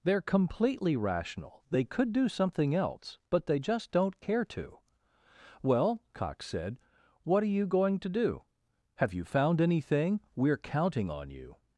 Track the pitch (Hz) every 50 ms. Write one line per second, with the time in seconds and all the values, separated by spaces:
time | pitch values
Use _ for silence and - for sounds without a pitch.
0 | _ 175 196 196 - - - 196 185 170 - - 220 262 269 - 196 175 151 120
1 | 104 98 90 85 85 - - 95 76 - - - _ _ - 131 127 - - -
2 | 269 233 208 254 269 226 - - 190 185 - - 151 139 147 185 175 - - -
3 | - - - _ _ _ - 175 - - 151 143 139 - 226 233 - - - 175
4 | 190 196 185 _ - - 208 240 226 _ - - 80 - - - _ _ _ _
5 | _ _ _ _ _ _ _ - - - - - - 131 127 117 151 214 240 226
6 | _ _ _ - 98 80 69 - - - - 87 80 98 123 - _ _ _ _
7 | _ _ _ _ _ 156 175 208 214 208 196 202 202 185 190 185 190 196 196 185
8 | - 196 180 226 240 151 87 - _ _ _ _ _ _ _ _ _ _ _ -
9 | 135 104 90 90 82 - - 139 139 156 170 156 165 170 170 160 - - 151 143
10 | 156 180 208 208 _ _ _ 120 127 147 147 - - - - 147 170 190 - 123
11 | 101 87 76 73 73 69 69 65 65 - - _ _ _ _